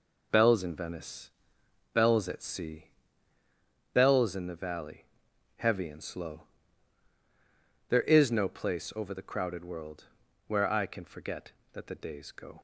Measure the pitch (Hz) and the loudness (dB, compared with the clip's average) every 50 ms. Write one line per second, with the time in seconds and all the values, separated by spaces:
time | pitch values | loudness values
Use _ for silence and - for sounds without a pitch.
0 | _ _ _ _ _ _ - 110 113 120 120 101 92 87 80 82 87 82 85 80 | _ _ _ _ _ _ 4 6 6 6 6 4 2 -6 -6 -6 -6 -6 -6 -8
1 | - - - - - - _ _ _ _ _ _ _ _ _ _ _ _ _ 117 | -10 -12 -14 -16 -18 -20 _ _ _ _ _ _ _ _ _ _ _ _ _ 4
2 | 113 117 117 110 92 90 85 - - - - - 87 80 80 80 80 _ _ _ | 6 6 6 4 2 -2 -8 -8 -10 -10 -8 -8 -8 -8 -10 -12 -16 _ _ _
3 | _ _ _ _ _ _ _ _ _ _ _ _ _ _ _ _ _ _ _ 123 | _ _ _ _ _ _ _ _ _ _ _ _ _ _ _ _ _ _ _ 4
4 | 127 135 139 131 120 101 90 98 90 90 87 80 95 90 87 85 76 76 - - | 6 6 6 6 4 2 0 -4 -6 -6 -6 -6 -6 -4 -4 -6 -6 -10 -12 -16
5 | _ _ _ _ _ _ _ _ _ _ _ - - 117 107 95 90 78 73 80 | _ _ _ _ _ _ _ _ _ _ _ -2 0 0 0 0 -4 -6 -8 -12
6 | - - - 92 87 80 78 76 - _ _ _ _ _ _ _ _ _ _ _ | -14 -12 -10 -8 -8 -8 -10 -12 -18 _ _ _ _ _ _ _ _ _ _ _
7 | _ _ _ _ _ _ _ _ _ _ _ _ _ _ _ _ _ _ 120 123 | _ _ _ _ _ _ _ _ _ _ _ _ _ _ _ _ _ _ 2 2
8 | - - 156 156 143 113 117 110 101 92 - - - 101 90 85 - - - 110 | 4 6 6 6 6 4 2 0 0 -2 -4 -4 -4 -2 -2 -4 -6 -8 -8 -8
9 | 107 90 98 95 - - - 107 92 87 87 85 87 87 87 82 78 78 78 - | -6 -6 -8 -10 -10 -8 -6 -4 -4 -4 -6 -8 -10 -8 -10 -8 -8 -10 -12 -16
10 | - _ _ _ _ _ _ _ _ _ 107 101 101 92 104 107 98 95 - 98 | -20 _ _ _ _ _ _ _ _ _ -2 0 0 0 0 -2 -2 -4 -8 -12
11 | 87 - - 90 82 - 87 76 _ - _ _ _ _ _ 104 - - 92 - | -14 -12 -14 -12 -8 -8 -8 -8 _ -16 _ _ _ _ _ -14 -12 -10 -12 -10
12 | - 82 76 73 78 - - - - 80 - 78 | -8 -10 -10 -10 -14 -16 -18 -16 -16 -16 -16 -16